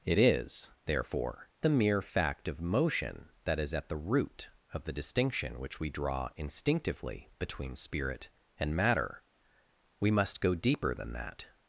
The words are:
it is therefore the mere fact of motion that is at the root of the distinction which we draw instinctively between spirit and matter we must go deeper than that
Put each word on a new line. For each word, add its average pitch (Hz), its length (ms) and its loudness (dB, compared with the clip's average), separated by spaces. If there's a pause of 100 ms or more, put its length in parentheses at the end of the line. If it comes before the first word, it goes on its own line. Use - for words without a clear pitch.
it 85 140 2
is 92 540 4 (140)
therefore 65 640 -2 (120)
the 156 80 4
mere 104 300 4
fact - 480 -2
of 73 140 -6
motion 90 680 0 (160)
that 78 160 0
is 76 140 0
at 76 140 -4
the 78 80 -4
root 95 540 -2 (220)
of 85 140 -6
the 160 60 -4
distinction 127 680 -2
which 67 200 -8
we 78 100 -2
draw 67 460 -2
instinctively 76 920 -2 (100)
between - 380 -6
spirit - 540 -2 (280)
and 76 160 0
matter 90 480 0 (760)
we 104 100 4
must 101 300 2
go 92 140 4
deeper 85 400 0
than 57 180 -8
that - 380 -8 (180)